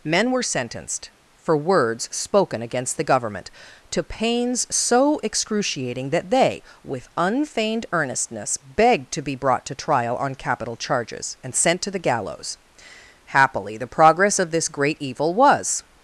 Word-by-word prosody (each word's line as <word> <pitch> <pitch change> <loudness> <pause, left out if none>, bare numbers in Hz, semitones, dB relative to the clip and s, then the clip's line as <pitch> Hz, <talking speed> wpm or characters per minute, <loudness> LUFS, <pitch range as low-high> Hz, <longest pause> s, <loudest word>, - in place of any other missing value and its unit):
Men 180 +11 +2
were 255 -1 0
sentenced, - - -4 0.2
for 165 - 0
words 145 -7 +1
spoken 185 - 0
against 125 +2 -4
the 160 - -2
government, 110 - -1 0.4
to - - -1
pains 240 +2 -1
so 275 +5 +4
excruciating 140 - -2
that 175 +4 -2
they, 260 - +3 0.2
with 125 -2 -10
unfeigned 230 - -1
earnestness, 120 -9 -2
begged 140 - +2
to 160 - -4
be 140 -1 -6
brought 130 -1 0
to 145 - -7
trial 120 -1 -1
on 140 0 -4
capital 125 -5 -5
charges, - - -4
and 130 -2 -11
sent 175 +5 +4
to 200 - -2
the 195 -1 -6
gallows. - - -3 0.7
Happily 135 -6 +2
the 125 - -8
progress 175 +8 +6
of 175 -3 -1
this 165 -1 +1
great 145 +1 -1
evil 145 +4 -3
was 275 +4 +4
160 Hz, 150 wpm, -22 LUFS, 130-210 Hz, 0.7 s, progress